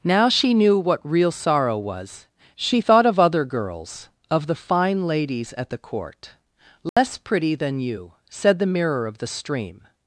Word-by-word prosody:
Now 200 Hz, +7 st, +4 dB
she 250 Hz, 0 st, +4 dB
knew 205 Hz, -2 st, +5 dB
what 180 Hz, -2 st, 0 dB
real 170 Hz, +3 st, +2 dB
sorrow 145 Hz, -8 st, 0 dB
was. 95 Hz, -2 st, -10 dB, 0.3 s
She 245 Hz, -, +1 dB
thought 225 Hz, +1 st, +6 dB
of 230 Hz, -5 st, +3 dB
other 170 Hz, -4 st, +4 dB
girls, 100 Hz, -11 st, -8 dB, 0.2 s
of 160 Hz, -1 st, 0 dB
the 165 Hz, 0 st, -2 dB
fine 185 Hz, 0 st, 0 dB
ladies 135 Hz, -6 st, -3 dB
at 125 Hz, -1 st, -8 dB
the -, -, -8 dB
court," -, -, -11 dB, 0.5 s
Less 245 Hz, +10 st, +1 dB
pretty 160 Hz, -7 st, -1 dB
than 140 Hz, -3 st, -4 dB
you," 105 Hz, -9 st, -7 dB, 0.2 s
said 200 Hz, -2 st, +2 dB
the 200 Hz, -, +1 dB
mirror 160 Hz, -10 st, -1 dB
of 110 Hz, 0 st, -12 dB
the 120 Hz, -, -8 dB
stream. 120 Hz, -, -8 dB
160 Hz, 175 wpm, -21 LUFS, 120-190 Hz, 0.5 s, thought